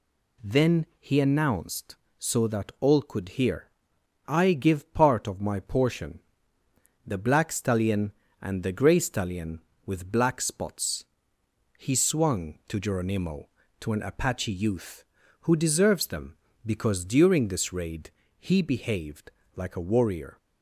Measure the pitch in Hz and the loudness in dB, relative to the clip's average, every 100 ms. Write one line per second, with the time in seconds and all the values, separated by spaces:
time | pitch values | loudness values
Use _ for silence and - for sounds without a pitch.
0 | _ _ _ _ 104 131 160 170 156 _ | _ _ _ _ 0 4 6 4 0 _
1 | - 139 139 143 151 92 78 - _ - | 0 2 4 2 2 -2 -4 -12 _ -20
2 | _ _ - 120 113 104 95 _ 131 151 | _ _ -2 0 0 -2 -8 _ 4 4
3 | - 107 90 - 123 - - _ _ _ | 2 -8 -8 -2 -2 -2 -10 _ _ _
4 | _ _ - 156 185 156 156 151 - - | _ _ -4 2 2 4 2 2 -2 4
5 | 156 110 - 95 101 101 - 131 127 - | 4 4 -2 -4 -4 -4 -2 0 0 -2
6 | 76 82 _ _ _ _ _ _ _ _ | -12 -14 _ _ _ _ _ _ _ _
7 | - 98 110 143 160 - - 117 110 104 | -10 -4 2 2 0 -4 0 2 2 2
8 | 104 _ _ _ 98 95 95 92 139 175 | -2 _ _ _ -6 -4 -4 2 4 4
9 | - - 90 90 82 80 _ _ - 92 | 0 -4 -4 -6 -8 -10 _ _ -8 -8
10 | 92 113 123 - - - 87 - - - | -2 0 0 -2 -8 -6 -12 -6 -6 -6
11 | - _ _ _ _ _ _ _ - 127 | -12 _ _ _ _ _ _ _ -4 0
12 | - 156 160 110 80 - _ 107 104 92 | 0 0 0 0 -6 -12 _ -6 -2 -4
13 | 90 98 85 73 - _ _ _ - 107 | -2 -2 -4 -8 -14 _ _ _ -6 -4
14 | 98 - 135 120 - 92 107 87 - - | -6 -4 -4 -2 -6 -2 -2 -4 -10 -20
15 | _ _ _ _ - 165 160 151 208 190 | _ _ _ _ 0 2 2 2 2 2
16 | - 82 69 _ _ _ 107 107 117 92 | -2 -8 -10 _ _ _ -6 -2 0 -2
17 | 90 123 185 175 107 90 - 90 82 80 | 0 4 6 4 0 -2 -4 -6 -6 -10
18 | - _ _ _ - 190 160 123 - 101 | -14 _ _ _ 0 0 2 -4 -2 -4
19 | 76 73 - _ _ - 90 92 87 117 | -6 -14 -20 _ _ -10 -8 -8 0 2
20 | 117 85 67 - _ _ | 2 -2 -8 -18 _ _